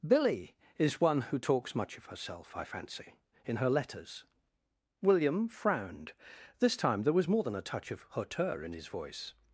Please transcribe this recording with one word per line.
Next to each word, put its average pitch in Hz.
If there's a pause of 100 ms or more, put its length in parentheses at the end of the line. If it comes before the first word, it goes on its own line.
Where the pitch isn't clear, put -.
"Billy 190 (200)
is 151
one 151
who 135
talks 127
much 107
of -
herself, -
I 82
fancy, - (280)
in 117
her 127
letters." 123 (800)
William 190
frowned. 95 (460)
This 240
time 107
there 147
was 175
more 208
than 107
a 92
touch -
of 104
hauteur 113
in 85
his 82
voice. - (200)